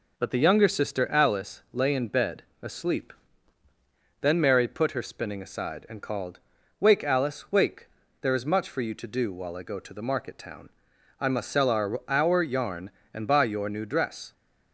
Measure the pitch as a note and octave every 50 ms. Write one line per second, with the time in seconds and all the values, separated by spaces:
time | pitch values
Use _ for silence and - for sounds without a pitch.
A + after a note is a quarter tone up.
0 | _ _ _ _ B2 A2+ - B2 C3+ F3 G3+ G#3+ G#3 F#3 - - C#3+ - - -
1 | B2+ - D#3 D3+ D3+ B2+ G#2 G2 F#2+ - - - _ _ - B2 C3 C#3+ C#3+ C3
2 | B2 G#2 - B2+ A2+ F2+ E2 - - _ _ _ - A#2 - - - F3 D#3 A2
3 | - _ - _ _ _ _ _ _ _ _ _ _ _ _ _ _ _ _ _
4 | _ _ _ _ - C#3+ E3 F3 D3+ C#3 C3 B2+ B2 A#2 - - D#3 D3 - C3
5 | A2+ - - - A#2+ G#2 G#2 G2 F#2+ - - - F#2+ E2+ D#2+ D2+ - - A2+ G#2
6 | - - G#2+ G2+ F#2 F2+ F2 - _ _ _ _ _ _ _ _ F#3+ G#3+ G#3 G3+
7 | - D3 C3+ B2+ C3+ D3 D3 - - _ - G3+ D#3+ A2 - - - _ _ _
8 | _ _ _ _ - C3+ C3 B2 A#2 C#3+ F3 F#3+ - - - C3+ A#2+ A2 G#2+ -
9 | - A2 G#2 B2+ B2 G#2 F2+ F2+ F2+ F2 E2+ F2+ F2+ - G#2 F#2+ - - F#2+ G#2
10 | A2 B2+ C3+ C3 - - - - - F2 D#2 D#2 E2 - _ _ _ _ _ _
11 | _ _ _ _ C#3 C3 C3 A#2+ - - - C#3+ C#3 B2+ A2+ G#2+ G#2 G2+ A2 -
12 | - - C3+ C#3+ D#3 E3+ F3+ F3+ E3+ C#3+ A#2+ C3 B2 G#2 F2+ E2+ F2+ G2+ _ _
13 | _ _ - A2 A2 G2+ C#3+ D3 C3+ A#2 G#2 G#2 G2+ G#2 G#2 G#2+ A2 G#2 C3 E3
14 | C#3+ - - - - - _ _ _ _ _ _ _ _